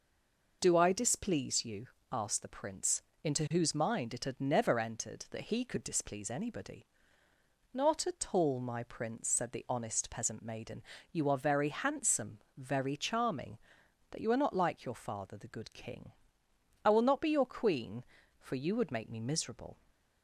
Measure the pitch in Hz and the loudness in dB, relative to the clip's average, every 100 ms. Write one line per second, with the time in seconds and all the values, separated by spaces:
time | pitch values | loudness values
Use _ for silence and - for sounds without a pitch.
0 | _ _ _ _ _ _ 180 170 175 190 | _ _ _ _ _ _ 6 8 6 4
1 | - - - 160 120 - 117 101 123 _ | 2 0 2 0 2 -2 -2 -8 -10 _
2 | _ 123 104 - - - 104 95 - - | _ -4 -2 -4 -6 -10 -10 -4 -2 -2
3 | _ _ 165 143 151 170 156 147 165 226 | _ _ -2 0 2 2 2 2 2 2
4 | 117 123 139 123 139 175 240 120 113 113 | -2 -4 -6 -2 2 4 4 2 0 -6
5 | 113 107 - - - 226 247 120 - - | -10 -10 -10 -10 -4 -4 -2 -6 -4 -6
6 | - 104 101 185 233 104 95 95 - _ | -4 -10 -6 -4 -4 -6 -12 -16 -20 _
7 | _ _ _ _ _ _ _ 254 294 311 | _ _ _ _ _ _ _ 0 2 2
8 | 370 - - 196 156 127 123 117 120 - | -4 -4 0 4 4 2 -2 -4 -8 -6
9 | 113 113 - - 120 117 - 123 113 - | -6 -4 0 0 0 -6 -2 -2 0 -4
10 | - - 117 110 113 113 113 113 - - | -4 -4 -4 -4 -8 -8 -8 -12 -12 -20
11 | - 170 143 139 147 143 147 147 - 269 | -6 0 2 4 4 4 2 0 -4 0
12 | - - 107 110 _ - 127 139 135 143 | 0 0 -2 -12 _ -16 -2 0 0 -2
13 | - 226 233 143 - 113 - - _ _ | -2 0 0 -2 -8 -14 -20 -20 _ _
14 | _ - 214 247 - 185 170 - 135 113 | _ -4 0 2 2 2 0 0 -8 -8
15 | - 104 95 104 117 117 107 - - - | -6 -6 -8 -12 -12 -12 -12 -12 -12 -12
16 | - - _ _ _ _ _ _ 214 214 | -14 -20 _ _ _ _ _ _ 6 6
17 | 247 277 320 302 254 - 226 143 110 113 | 6 4 4 2 2 2 2 2 -2 -10
18 | - - _ _ - 135 151 226 190 117 | -12 -20 _ _ -6 -2 0 0 0 -2
19 | 110 113 117 156 - 113 85 - _ _ | -4 -6 -2 -2 -4 -10 -14 -16 _ _
20 | _ _ | _ _